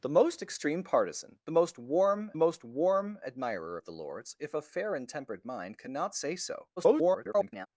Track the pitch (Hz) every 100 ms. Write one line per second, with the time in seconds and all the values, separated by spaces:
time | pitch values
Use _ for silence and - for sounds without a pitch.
0 | 127 160 311 - - - 147 165 185 -
1 | 92 - - - - 165 170 - 120 160
2 | 196 208 214 156 165 165 117 123 180 190
3 | 202 208 - 127 123 98 82 85 87 82
4 | 73 80 - - 147 151 143 180 208 156
5 | 123 151 139 95 117 123 92 113 - 135
6 | 190 - 143 180 - - - - 196 302
7 | 175 185 - - 196 - -